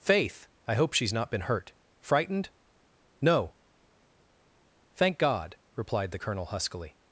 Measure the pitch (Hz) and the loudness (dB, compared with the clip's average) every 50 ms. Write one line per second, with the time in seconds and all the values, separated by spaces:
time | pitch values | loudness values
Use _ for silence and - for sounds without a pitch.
0 | _ - 196 208 139 95 - - - - _ _ _ - 110 113 156 151 - - | _ 4 4 4 2 -2 -6 -12 -20 -20 _ _ _ -2 2 2 2 2 2 0
1 | 127 98 110 113 117 - - 101 90 - 120 95 - - _ _ _ _ _ _ | 0 0 0 -2 -2 -2 -4 -4 -2 -2 -2 -2 -4 -10 _ _ _ _ _ _
2 | - - 143 147 165 - 196 196 190 - _ _ _ _ _ _ _ _ _ _ | 0 2 2 2 4 0 -4 -4 -4 -6 _ _ _ _ _ _ _ _ _ _
3 | _ _ _ _ 131 160 170 135 92 80 _ _ _ _ _ _ _ _ _ _ | _ _ _ _ 2 4 4 4 0 -2 _ _ _ _ _ _ _ _ _ _
4 | _ _ _ _ _ _ _ _ _ _ _ _ _ _ _ _ _ _ _ - | _ _ _ _ _ _ _ _ _ _ _ _ _ _ _ _ _ _ _ 0
5 | 180 190 175 - 156 143 123 92 82 80 - _ _ _ _ - 110 - - 104 | 0 0 2 2 2 2 2 0 -4 -10 -14 _ _ _ _ -8 -4 -2 -2 -2
6 | 98 92 87 92 - 110 101 95 87 - - 95 - - - 90 82 76 _ _ | -2 -2 -6 -6 -6 -4 -4 -4 -4 -6 -6 -6 -6 -6 -6 -10 -12 -12 _ _
7 | _ _ | _ _